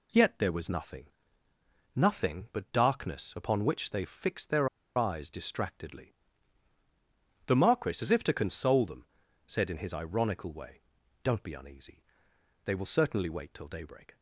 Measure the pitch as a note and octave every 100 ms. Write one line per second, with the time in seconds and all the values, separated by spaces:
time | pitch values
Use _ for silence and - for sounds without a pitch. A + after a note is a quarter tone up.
0 | _ A3 A3 _ F#2+ E2+ E2 E2+ - C#2
1 | C#2 _ _ _ _ _ _ _ _ A#2+
2 | F#3+ - F2+ D#2+ A2 G#2 - A#2+ B2+ C3
3 | F#2+ C#2+ - - - G#2 G#2+ - - G#2
4 | F#2 - F#3+ - - D3+ C3+ _ _ B2+
5 | A2 D#2+ D2 - - - F#2+ _ - -
6 | - _ _ _ _ _ _ _ _ _
7 | _ _ _ _ - B2+ F#3 B3 - E2+
8 | - A3+ - - G2 - C3 C3+ F#2+ B1
9 | - _ _ _ - - F#2 D#2+ F#2+ D#2+
10 | E2 G#2 A2+ F2+ F2+ D#2 C2 - _ _
11 | _ _ C3 A#2 F2+ C#2 C2+ C#2 - -
12 | _ _ _ _ _ _ - G2 F#2+ -
13 | D#3 G#2 F2 D#2 D2 - D#2 E2 D#2+ -
14 | - _